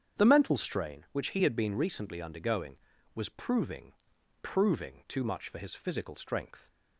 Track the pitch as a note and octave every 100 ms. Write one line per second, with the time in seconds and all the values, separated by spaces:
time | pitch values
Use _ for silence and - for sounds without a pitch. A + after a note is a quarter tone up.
0 | _ - A3 D4 - C3 - G2+ D#2+ C#2+
1 | - C#3+ - F#3+ E3+ A2+ G#2+ G2+ F#3 -
2 | G2+ F2 E2 D#2+ A2 G#2 D2 C2+ _ _
3 | _ - G#2+ - - B3 A2 E2+ - _
4 | _ _ _ _ - F#3+ G#3+ C#3+ C#2+ C2+
5 | - C3+ A#2+ F#2 - G2 G2 - - C#3+
6 | - D2+ - G#2+ - - - _ _